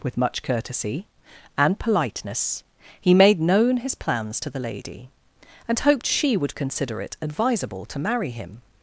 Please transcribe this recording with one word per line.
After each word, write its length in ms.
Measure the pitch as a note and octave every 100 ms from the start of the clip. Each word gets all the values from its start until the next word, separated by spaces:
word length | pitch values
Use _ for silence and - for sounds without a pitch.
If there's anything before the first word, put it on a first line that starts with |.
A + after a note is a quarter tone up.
With 140 | C3 B2
much 240 | B2 -
courtesy 640 | - A#2+ - - G#2 C3+ G#3 _ - - - -
and 200 | D3+ G3+
politeness 840 | A#3 G3 B2+ - G#2 - - - _ _ - -
he 140 | F3+
made 280 | F#3 G3 F#3+
known 360 | D#3+ G3 A#3+ B3+
his 180 | B3+
plans 440 | - - A#2+ A2 G#2+
to 100 | C3
the 100 | C3
lady, 520 | A#2+ G#2+ - G2+ B2 _ _ _ - - -
and 120 | A#3
hoped 260 | C#4+ C#4
she 300 | - - C#4+
would 200 | G#3 C#3+
consider 460 | - C3+ - B2+ G#2+
it 160 | G2+ -
advisable 640 | D3+ D3+ A#3+ A#3 A#2+ F#2+ -
to 120 | C#3
marry 320 | E3+ A#3+ D#3+
him. 300 | A#2 E2+ A#2 _ _